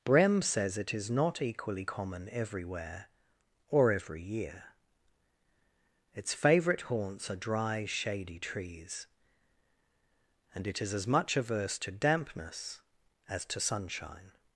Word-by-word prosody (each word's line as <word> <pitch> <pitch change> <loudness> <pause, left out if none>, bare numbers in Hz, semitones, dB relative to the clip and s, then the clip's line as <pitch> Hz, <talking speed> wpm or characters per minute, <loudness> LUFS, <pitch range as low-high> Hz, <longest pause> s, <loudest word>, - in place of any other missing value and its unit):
Brehm 190 +9 +8
says 105 - +1
it 105 - -2
is 110 0 -4
not 160 +6 +2
equally 105 -6 -3
common 95 -3 -6
everywhere 95 -8 -6 0.6
or - - +7
every 80 +2 -3
year. 105 +5 -6 1.5
Its - - -2
favorite 170 +4 +6
haunts 100 -6 -4
are 100 - -3
dry, 110 +1 -1
shady 95 -4 -3
trees 85 -4 -7 1.5
and 95 +2 -7
it 100 +4 -3
is 105 -1 -2
as 100 +1 -2
much 150 +3 +4
averse 115 -6 0
to 100 - -4
dampness 140 - 0 0.5
as - - -4
to - - -4
sunshine. 95 -2 -3
105 Hz, 120 wpm, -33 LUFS, 95-120 Hz, 1.5 s, Brehm